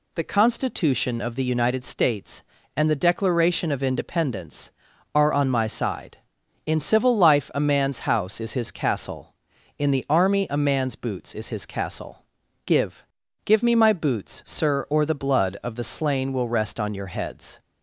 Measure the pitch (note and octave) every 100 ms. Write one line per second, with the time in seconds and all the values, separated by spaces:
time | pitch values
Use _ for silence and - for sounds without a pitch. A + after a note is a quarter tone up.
0 | _ - D#3+ G3+ A#3 - C4 - D#3 B2+
1 | - A#2 A#2 A#2 B2+ B2 A#2+ B2+ - -
2 | C3+ G#2+ - - _ _ _ - D#3 D3
3 | F3 F3 F#3+ E3+ E3+ F3 E3 C#3 C3+ B2+
4 | - F3 D3+ G#2 D#2+ - - _ _ _
5 | _ D3+ D3 C#3+ C3+ B2 A2 - A2 F2
6 | - - _ _ _ _ - D#3+ - G#3+
7 | B3 A3+ E3+ D3 - C#3+ D3 C#3+ C#3 C3+
8 | - A2+ F#2 - A2+ C3 A#2 - B2+ G2+
9 | - D#2 - _ _ _ _ _ C#3+ C3+
10 | - D#3+ F#3+ G3 G3 D3 C#3+ C3+ C3 -
11 | B2 F#2 - G#2+ - G#2+ - - E2+ -
12 | F2 - _ _ _ _ - D3+ G2+ -
13 | _ _ _ _ - G#3 A#3 A#3 A3 F#3
14 | D3+ A2+ - - - - D#3 C#3 - D3+
15 | D3+ C#3+ C#3 C3 F#2+ F#2 A#2+ A2+ A#2+ -
16 | D3+ C3+ C3+ C3 A#2+ A2+ G#2+ - G#2+ G2
17 | F#2+ G#2 E2+ B1+ - - _ _